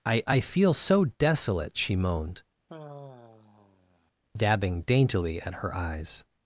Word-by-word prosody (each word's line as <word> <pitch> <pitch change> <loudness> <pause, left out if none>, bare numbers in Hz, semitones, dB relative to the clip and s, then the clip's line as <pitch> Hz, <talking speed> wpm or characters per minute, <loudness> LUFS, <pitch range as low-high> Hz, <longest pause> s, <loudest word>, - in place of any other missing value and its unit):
"I 115 0 +1
I 135 -1 +2
feel 185 +4 +2
so 195 +4 +5
desolate," 135 - 0
she 100 - 0
moaned, 90 -2 -4 1.9
dabbing 100 -6 0
daintily 95 -9 +1
at - - -10
her - - -8
eyes. 80 -3 -8
100 Hz, 110 wpm, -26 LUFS, 85-135 Hz, 1.9 s, so